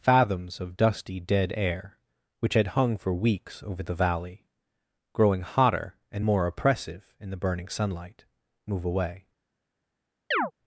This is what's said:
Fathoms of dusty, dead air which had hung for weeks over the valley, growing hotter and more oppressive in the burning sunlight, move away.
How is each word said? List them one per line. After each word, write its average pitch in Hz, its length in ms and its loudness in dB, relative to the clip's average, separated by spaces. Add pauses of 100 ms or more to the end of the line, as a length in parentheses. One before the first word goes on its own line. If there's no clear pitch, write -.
Fathoms 101 580 4
of 90 160 -8
dusty, 104 440 2
dead 92 360 0
air 92 440 -4 (420)
which - 140 0
had 104 140 4
hung 120 300 0
for 92 160 -2
weeks 98 480 -2
over 92 220 -8
the 87 100 -4
valley, 87 520 -2 (680)
growing 98 300 4
hotter 90 560 0 (120)
and 104 160 -4
more 101 240 2
oppressive 98 720 -2
in 98 120 -10
the 95 60 -6
burning 90 300 -2
sunlight, 92 580 -6 (420)
move 92 180 -4
away. 90 420 -4 (1400)